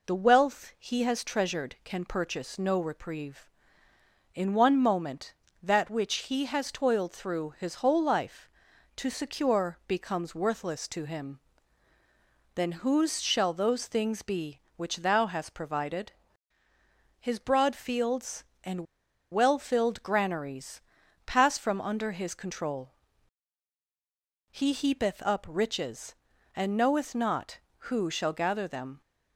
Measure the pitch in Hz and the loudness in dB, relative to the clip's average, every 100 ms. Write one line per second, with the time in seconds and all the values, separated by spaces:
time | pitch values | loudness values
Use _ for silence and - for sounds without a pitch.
0 | - 185 214 247 277 - - _ - 240 | -2 2 8 8 6 -2 -20 _ -6 -2
1 | 240 233 - 226 185 170 131 - - 185 | 0 -2 -2 0 0 -2 -6 -10 -8 -8
2 | 180 190 170 156 127 - 190 190 160 151 | -4 -4 -2 -4 -8 -4 0 0 -2 -6
3 | - 156 143 139 - _ _ _ _ _ | -8 -8 -8 -12 -20 _ _ _ _ _
4 | _ _ _ - 190 208 247 277 247 185 | _ _ _ -4 0 6 6 8 6 4
5 | 156 135 - _ _ _ 175 208 190 226 | -2 -8 -14 _ _ _ 2 2 4 -2
6 | 196 - - 269 277 285 262 - 262 220 | -2 -4 -2 -2 0 -2 -4 0 2 2
7 | 175 - 196 165 151 - 175 - 254 320 | 0 -6 -4 -4 -4 -6 -8 2 4 4
8 | 311 196 135 - - _ _ _ _ - | 4 0 -2 -12 -20 _ _ _ _ -6
9 | 269 - 285 - 277 214 175 170 - 185 | -6 -4 -8 0 2 2 0 -6 -4 -4
10 | - 185 170 165 208 220 185 151 - 175 | -2 -4 -4 -2 -2 -2 -6 -6 -6 -8
11 | 151 160 139 139 _ _ _ _ _ _ | -6 -8 -8 -12 _ _ _ _ _ _
12 | _ _ _ _ _ - 175 170 254 294 | _ _ _ _ _ -2 -2 0 2 4
13 | 311 - - - 185 165 208 247 - 226 | 2 0 0 2 2 2 2 0 -2 -2
14 | 220 214 - 190 151 143 _ - 170 - | 0 -4 -4 -4 -4 -10 _ -8 -6 -2
15 | 175 214 220 175 - - 151 147 147 170 | 2 4 2 -2 -6 -10 -4 -2 -2 -6
16 | 208 _ _ _ _ _ _ _ _ _ | -8 _ _ _ _ _ _ _ _ _
17 | _ _ - 226 - 269 277 269 - 240 | _ _ -6 -4 2 4 4 0 -4 -2
18 | 233 254 - - - _ 190 185 165 _ | 0 -2 -4 -12 -16 _ -6 -6 -8 _
19 | _ _ _ 190 254 285 - 240 233 - | _ _ _ 4 4 4 2 2 2 0
20 | - 208 196 165 143 131 - - _ _ | 0 2 2 -2 -4 -10 -12 -18 _ _
21 | _ _ - 254 277 - - 196 196 214 | _ _ 0 4 4 4 -2 -2 -2 -4
22 | 214 175 180 - 190 - 160 139 127 _ | -4 -4 -6 -6 -10 -6 -4 -6 -10 _
23 | _ _ _ _ _ _ _ _ _ _ | _ _ _ _ _ _ _ _ _ _
24 | _ _ _ _ _ - 277 262 285 269 | _ _ _ _ _ -2 -2 2 0 2
25 | 208 - - 202 185 160 220 - 139 113 | -2 -2 -2 -2 -2 -2 0 -2 -6 -8
26 | - - _ _ _ - 196 208 247 294 | -16 -18 _ _ _ -4 -2 2 4 2
27 | 285 240 226 151 - - _ _ - 247 | -2 -2 0 0 -4 -18 _ _ -4 -2
28 | 170 - 160 156 170 208 190 131 131 135 | 0 0 -2 0 -2 -2 -4 -8 -10 -14
29 | _ _ _ | _ _ _